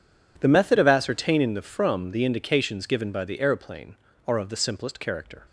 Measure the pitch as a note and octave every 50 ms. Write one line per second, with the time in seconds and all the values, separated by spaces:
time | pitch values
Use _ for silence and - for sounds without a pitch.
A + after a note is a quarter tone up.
0 | _ _ _ _ _ _ _ - - C3+ D3 F3+ G3+ - G3+ G3 D#3+ C#3 C#3 C3
1 | - - A#2+ - - - D#3+ D3+ C#3 A#2 G#2 G2+ - - - - G3+ F3 A2 F2+
2 | F#2 F2+ F#2+ A2+ B2 B2+ A#2+ A2+ - - D#3 C#3+ B2+ - A2 F#2+ F#2 - C3 A2+
3 | A2 G#2 G2 G2 F#2+ F#2 G2 - C3+ C#3+ B2+ F#2+ - - F#2 D2+ B1+ - - _
4 | _ _ _ _ _ - A#2+ A2 G2 F#2+ A2 - - - G#2+ - - B2+ - -
5 | - A#2 F#2+ D#2 - - - - - _